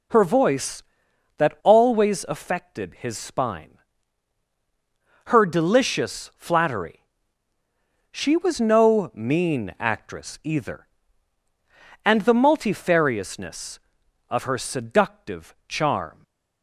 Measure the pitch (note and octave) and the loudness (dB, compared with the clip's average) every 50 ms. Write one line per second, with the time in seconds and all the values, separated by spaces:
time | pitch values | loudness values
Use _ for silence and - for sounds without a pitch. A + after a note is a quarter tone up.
0 | _ _ - A3+ G3+ D#3 G#3 C4 C4 F3+ C#3 C3 - - - - _ _ _ _ | _ _ 4 4 4 4 2 2 2 2 0 -2 -6 -10 -12 -14 _ _ _ _
1 | _ _ _ _ _ _ _ _ D3+ D#3 - _ _ F3+ G#3+ A3+ A#3 B3+ A#3 G#3+ | _ _ _ _ _ _ _ _ 0 0 0 _ _ 6 6 6 6 4 2 2
2 | G#3 G#3 G3+ - - - D#3+ - - - F3+ F3+ _ _ _ A3 G2+ E2 - - | 0 0 0 -4 -6 -10 -10 -10 -6 -8 -8 -8 _ _ _ -10 -10 -10 -10 -10
3 | - B2 G#2+ - - - - - C3 A#2 F#2+ D#2 - - _ _ _ _ _ _ | -10 -10 -10 -10 -14 -8 -4 -4 -4 -4 -4 -10 -14 -20 _ _ _ _ _ _
4 | _ _ _ _ _ _ _ _ _ _ _ _ _ _ _ _ _ _ _ _ | _ _ _ _ _ _ _ _ _ _ _ _ _ _ _ _ _ _ _ _
5 | _ _ _ _ _ - - A#3 G#3 E3+ C#3+ E3+ D#3+ E3+ G#3+ C4 B3+ - - D#3+ | _ _ _ _ _ 4 4 4 4 4 2 0 2 4 2 2 2 2 -2 -4
6 | A#2+ G#2+ - - - - _ _ - - F3 D#3+ E3+ D#3 B2 G2+ F2 D2+ - _ | -4 -4 -6 -14 -16 -18 _ _ -6 0 0 0 0 0 -4 -6 -8 -10 -14 _
7 | _ _ _ _ _ _ _ _ _ _ _ _ _ _ _ _ _ _ _ _ | _ _ _ _ _ _ _ _ _ _ _ _ _ _ _ _ _ _ _ _
8 | _ _ - - - C4+ D#4 F4 - F#4 D4 - A3+ A3 A3 A3+ A3+ A3 A3 G#3+ | _ _ -12 -6 -2 0 0 0 0 -2 -2 0 0 2 4 6 6 6 4 2
9 | F3+ C3 _ G#2+ A2 A#2+ C#3+ E3+ F3+ E3+ D3+ B2+ G#2 F2+ - _ G#2+ A#2 G#2+ - | -2 -4 _ -10 -4 -2 0 0 0 -2 -2 -4 -6 -8 -10 _ -2 -2 -2 -4
10 | _ - G2 D2+ - - - - _ D3 D#3 C#3+ G#2 - - - _ _ _ _ | _ -16 -16 -14 -14 -16 -18 -12 _ -6 -6 -6 -6 -8 -14 -14 _ _ _ _
11 | _ _ _ _ _ _ _ _ _ _ _ _ _ _ _ _ - - - _ | _ _ _ _ _ _ _ _ _ _ _ _ _ _ _ _ -20 -20 -20 _
12 | _ G3 A3 A3+ F3+ A#3+ A#3 A#3+ B3+ D4 D#4+ C#4+ - A3 F3 - - - E3+ E3 | _ 2 2 2 2 2 2 4 4 4 2 2 -2 -6 -6 -4 -2 0 2 2
13 | D#3 C#3 A#2+ G#2 F#2 - - - F#2+ E2 - - - - - - _ _ _ _ | 2 0 -2 -4 -8 -10 -12 -12 -14 -14 -12 -14 -16 -16 -18 -20 _ _ _ _
14 | _ _ _ _ _ _ A#2+ A#2+ - B2+ C3+ A#2 - - - C3+ A#2 A2+ _ G#3+ | _ _ _ _ _ _ -6 -6 -4 -4 -6 -6 -6 -8 -8 -10 -10 0 _ 0
15 | G3 - _ _ _ - F#2+ E2 D#2+ - _ _ _ _ - - D#3+ D3 B2 G2 | 0 0 _ _ _ -14 -12 -12 -14 -20 _ _ _ _ -8 -4 -4 -4 -4 -4
16 | E2+ D#2 - _ _ _ _ _ _ _ _ _ | -8 -10 -16 _ _ _ _ _ _ _ _ _